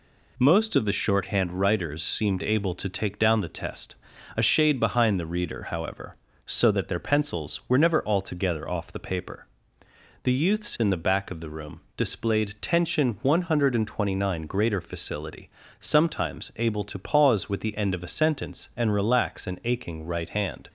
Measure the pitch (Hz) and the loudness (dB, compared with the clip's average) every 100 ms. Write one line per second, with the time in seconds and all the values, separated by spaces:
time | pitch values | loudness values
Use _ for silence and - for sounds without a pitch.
0 | _ _ _ - 131 190 220 135 107 - | _ _ _ 2 4 6 4 0 2 0
1 | - 98 - 101 90 90 98 107 85 95 | 2 0 2 0 0 2 2 2 -2 -4
2 | - - 107 92 80 110 98 85 95 - | -4 0 0 0 0 0 0 -2 -4 -2
3 | 107 - 110 113 85 - 82 - - - | -4 2 2 2 -2 -6 -8 -8 -12 -14
4 | - - - - 117 - 156 135 113 120 | -20 -20 -8 -2 0 2 2 2 0 4
5 | 117 95 82 87 87 64 - 85 80 - | 2 2 0 -2 -2 -4 -6 -4 -4 -8
6 | - - _ _ - - 117 101 90 90 | -12 -14 _ _ -6 4 4 4 0 -4
7 | - 147 143 85 76 - - 127 165 165 | 2 0 2 -4 -6 -10 2 4 4 2
8 | - 98 - 90 92 80 - 87 - - | 2 0 0 -2 0 0 -2 -4 -4 -10
9 | - 92 - - - _ _ _ - - | -4 -4 -4 -14 -16 _ _ _ -20 -20
10 | - - 127 127 175 214 - - 104 90 | -20 -4 -2 2 2 0 -2 0 2 2
11 | 95 95 - 85 80 78 76 80 _ - | 2 0 -2 -8 -6 -8 -8 -12 _ -4
12 | 110 - 113 110 104 - - 170 170 - | -4 0 0 2 0 -6 0 0 2 2
13 | 127 107 131 170 175 151 143 120 107 - | 0 0 0 0 2 2 2 2 -2 -2
14 | 101 95 98 85 78 95 113 98 - 92 | 0 0 0 -2 -2 0 2 0 -4 -8
15 | - 78 78 - - _ - - - 151 | -6 -6 -6 -10 -18 _ -20 -10 2 2
16 | 165 - 80 76 - - 117 104 101 101 | 2 0 -4 -4 -8 -2 -2 0 -4 -8
17 | - 147 147 107 - 98 113 107 101 90 | 0 4 4 4 0 -4 -2 -2 -2 -2
18 | 87 - 156 151 - - - - 113 104 | -4 2 2 2 -6 -8 -10 -2 0 2
19 | 104 123 85 - - 90 117 123 - 80 | 2 2 0 -4 -6 -4 -2 -2 -4 -8
20 | 80 85 82 107 98 64 - | -4 -4 -2 -4 -4 -6 -14